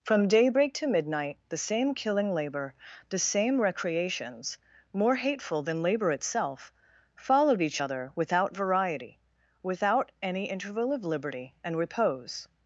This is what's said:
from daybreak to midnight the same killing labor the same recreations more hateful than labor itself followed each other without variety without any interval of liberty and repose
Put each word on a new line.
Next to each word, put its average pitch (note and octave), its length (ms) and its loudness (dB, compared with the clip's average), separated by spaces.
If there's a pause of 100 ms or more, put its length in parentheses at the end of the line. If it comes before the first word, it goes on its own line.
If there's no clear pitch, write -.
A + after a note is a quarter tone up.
from G#3 240 4
daybreak B3+ 480 6
to D#4 120 -4
midnight D3+ 500 0 (120)
the E3 80 -6
same B3 360 0
killing G3+ 400 0
labor C#3+ 400 -4 (360)
the F#3+ 100 -2
same A#3+ 420 0
recreations E3+ 960 -2 (360)
more G#3+ 220 2
hateful B3 460 -2
than D#3+ 220 -2
labor F#3+ 280 2
itself D3 640 -4 (420)
followed C4+ 460 4
each D3+ 200 0
other C3 360 -4
without F3 400 0
variety F#3 640 -2 (460)
without G3+ 480 0 (100)
any F#3+ 280 -4
interval G3+ 440 -4
of B3+ 100 -4
liberty C#3 600 -6
and E3 140 -4
repose E3 680 -2 (200)